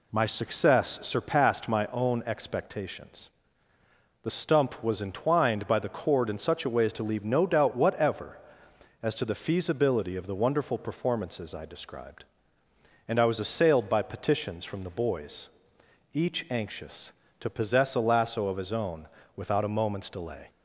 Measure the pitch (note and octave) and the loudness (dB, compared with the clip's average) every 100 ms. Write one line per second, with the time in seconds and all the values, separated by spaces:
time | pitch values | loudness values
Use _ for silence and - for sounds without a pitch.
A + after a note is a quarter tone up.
0 | _ A2 A2 - A#2 - E3 B2 - - | _ 0 0 0 -4 4 6 6 4 -6
1 | - B2 - D3 B2+ G2+ - A2 G#2 A#2+ | -4 -4 0 4 4 4 0 0 0 0
2 | B2+ A#2+ A2+ A2 - G2+ - G#2+ F#2+ - | 0 0 -4 -6 -4 -6 -6 -10 -8 -10
3 | - - - _ _ _ _ _ _ _ | -16 -18 -20 _ _ _ _ _ _ _
4 | _ _ A2+ - - D#3 C3 - A2+ G2+ | _ _ -8 -6 4 4 4 -2 -2 -2
5 | G2 - D#3 E3+ C3+ G#2+ G2+ A2 G2+ - | -4 -4 0 4 4 0 2 0 0 -4
6 | - C#3 A2+ G#2 - D#3+ C3+ A#2 A2 - | 2 2 2 -2 0 0 0 2 2 0
7 | A2 G#2+ G#2 C3+ F#3 D#3+ C#3+ A#2+ E3 - | -4 -2 0 2 4 4 4 4 2 4
8 | D3+ - - - - - - _ - _ | 0 0 -12 -16 -20 -20 -20 _ -20 _
9 | A2+ - A#2 G2+ - F3 E3+ C#3 C#3 A#2+ | -4 -2 -4 -2 0 0 0 2 2 2
10 | F#2 F#2 F#2 F#2+ A#2+ C#3+ - A#2 - - | -2 -6 -6 0 2 0 -2 -4 -4 -4
11 | B2+ A#2+ F2+ - E2 D#2+ D#2+ E2+ - C#2 | -2 -2 -4 -8 -10 -10 -12 -14 -14 -14
12 | C2+ - - _ _ _ _ _ _ _ | -14 -20 -20 _ _ _ _ _ _ _
13 | - A#2 A#2 G#2+ G#2 - E3 C#3 G#2 A2 | -2 4 4 2 -2 4 6 6 4 0
14 | - - - D3 - E2+ - G2 F#2 G2+ | 0 -4 0 0 0 -10 -10 -10 -8 -2
15 | A#2+ E2+ D2 - - _ _ _ _ _ | -2 -2 -8 -14 -16 _ _ _ _ _
16 | _ C#3+ F3 - - A#2+ G#2 - D2 - | _ -2 -2 -4 -4 -4 -4 -10 -12 -14
17 | - _ _ _ A2+ - G#2 B2 C3+ C3 | -16 _ _ _ -8 -4 2 4 4 2
18 | A2+ A#2 A2+ - G2 F#2+ F#2 A2+ G2+ D#2+ | 4 4 2 0 -2 -2 -4 -4 -4 -8
19 | D#2 - - - F#2+ G2+ G#2 G#2+ A2 G2+ | -14 -20 -18 -12 -2 0 0 0 -2 -2
20 | - G2 E2 C#2+ D2+ _ | -8 -8 -10 -12 -16 _